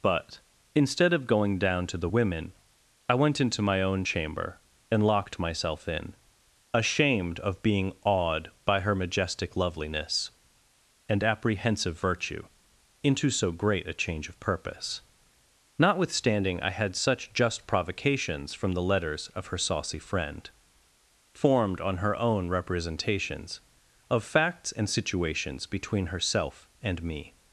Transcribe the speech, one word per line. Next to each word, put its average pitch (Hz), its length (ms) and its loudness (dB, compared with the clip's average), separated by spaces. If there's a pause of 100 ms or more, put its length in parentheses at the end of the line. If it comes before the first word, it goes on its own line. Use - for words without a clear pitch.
But, 87 380 0 (340)
instead 170 400 4
of 139 140 0
going 104 320 4
down 90 280 2
to 90 100 -6
the 85 120 -2
women, 90 460 0 (560)
I 123 60 4
went 143 260 2
into 117 220 0
my 98 200 4
own 95 220 2
chamber, 82 580 -4 (320)
and 110 140 4
locked 104 340 2
myself 82 480 -4
in; 82 280 -6 (580)
ashamed 113 680 2
of 98 240 -4
being 98 300 2 (120)
awed 85 460 2 (140)
by 98 160 2
her 101 160 0
majestic 90 600 -2
loveliness, 78 760 -2 (800)
and 104 140 2
apprehensive 107 760 0
virtue, - 520 -4 (560)
into 139 260 2
so 92 220 0
great 98 340 0
a 80 80 -6
change 80 340 -4
of - 120 -18
purpose, - 640 -6 (760)
notwithstanding 120 840 2
I 98 100 -2
had 98 260 -2
such - 360 -2
just - 360 0
provocations 90 840 -2
from 95 200 -2
the 90 100 0
letters 87 540 0
of 92 120 -10
her - 100 -6
saucy 78 420 -4
friend, 78 500 -4 (840)
formed 117 460 4
on 92 180 0
her 101 180 0
own 104 320 2
representations 87 1120 -2 (500)
of 117 140 2
facts - 480 0
and 107 180 -2
situations 80 760 -2
between 95 400 -2
herself 87 600 -4 (140)
and 90 180 -2
me. 80 340 -8 (180)